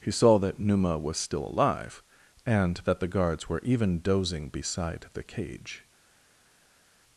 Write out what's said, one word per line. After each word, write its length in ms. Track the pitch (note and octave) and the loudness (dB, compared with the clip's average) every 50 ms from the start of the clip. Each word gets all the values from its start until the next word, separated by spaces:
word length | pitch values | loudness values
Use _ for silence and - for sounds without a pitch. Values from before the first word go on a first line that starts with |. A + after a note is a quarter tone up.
He 80 | - A2+ | -4 -4
saw 300 | G2+ - B2 A#2 A2 G2+ | 0 6 8 8 8 6
that 180 | F#2+ F#2 - | 4 0 -2
Numa 400 | - G2 G#2 G2+ G2 F#2 F2 D#2+ | 0 2 2 4 4 4 2 0
was 200 | D#2 D2+ D2+ E2 | 0 -2 -4 -4
still 280 | - - - - D2+ C2+ | -4 -6 -4 -4 -6 -4
alive 560 | G1+ C2+ F#2+ C#3 C3 E2 - A1+ A#1+ - - _ _ _ _ - _ _ - _ | -4 0 0 2 2 0 -2 -8 -12 -16 -20 _ _ _ _ -20 _ _ -8 _
and 340 | B2+ A2+ G2+ F#2+ F2 F2 - - | 2 2 4 4 2 0 0 0
that 140 | - F2+ - | 0 0 0
the 80 | F#2+ | -2
guards 400 | F2 F2+ G2+ F2+ E2+ D#2+ D#2 - | -2 0 0 0 0 0 -4 -4
were 140 | - E2+ - | -6 -6 -4
even 400 | - B2 C3 A#2 A2+ F#2+ F2 D#2+ | 0 0 0 2 2 0 0 0
dozing 480 | - G2 F#2+ G2 F#2+ F2 F2 D2+ D2+ C2+ | 0 0 0 2 0 -2 -4 -6 -8 -8
beside 560 | - - C#2 - - - F2 E2 E2 - - - _ | -8 -8 -6 -6 -6 -4 -4 -6 -6 -10 -14 -12 _
the 80 | - | -14
cage. 640 | - - - - F2+ C#2+ A#1+ - - - - - - _ _ _ _ _ _ _ _ _ _ _ _ _ _ _ _ _ _ _ _ _ _ _ _ _ _ | -12 -10 -10 -8 -8 -8 -10 -14 -14 -16 -16 -18 -20 _ _ _ _ _ _ _ _ _ _ _ _ _ _ _ _ _ _ _ _ _ _ _ _ _ _